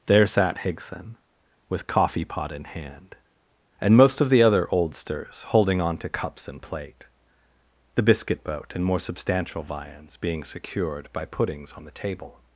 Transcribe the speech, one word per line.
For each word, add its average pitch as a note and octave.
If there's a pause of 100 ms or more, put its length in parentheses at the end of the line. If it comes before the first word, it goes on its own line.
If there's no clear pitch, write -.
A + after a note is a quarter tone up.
There G#2
sat F#2
Higson, F#2+ (540)
with -
coffee E2+
pot D2+
in D2
hand, C#2+ (640)
and G#2+
most C3
of C#3
the B2+
other G#2
oldsters D#2+
holding F#2+
on E2+
to -
cups -
and C#2
plate, - (880)
the A2+
biscuit G#2
boat -
and F2+
more F#2
substantial F2+
viands D2
being E2
secured D2+
by D#2+
puddings D2+
on -
the D2+
table. E2+ (140)